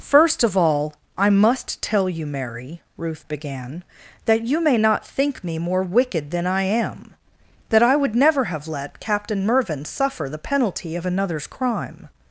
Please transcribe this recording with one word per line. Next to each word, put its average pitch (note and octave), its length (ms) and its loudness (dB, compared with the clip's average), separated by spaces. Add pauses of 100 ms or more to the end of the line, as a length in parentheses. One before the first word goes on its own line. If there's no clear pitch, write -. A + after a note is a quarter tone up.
"First D4+ 420 4
of G3 140 0
all, D#3 380 2 (200)
I G3+ 140 2
must G#3 520 2
tell F#3+ 280 0
you, E3 160 -4
Mary," C3+ 560 -6 (160)
Ruth D#3+ 300 -6
began, D3 560 -8 (420)
"that A3 160 4
you B3 180 0
may D#4 180 2
not A3 280 2
think C#4 380 -2
me D#3+ 160 -4
more F3+ 240 0
wicked F3 480 0
than F3 160 -2
I F#3+ 160 0
am, F#3+ 500 -4 (560)
that A3 140 6
I B3+ 120 6
would C#4 200 0
never C#4 300 4
have D#3 220 -6
let C#3+ 320 -8
Captain G#3 460 -2
Mervyn G3+ 400 0
suffer C4 420 -2
the D3 120 -6
penalty G#3+ 560 -2
of E3 100 -4
another's F3+ 420 -2
crime. D#3 600 -4 (220)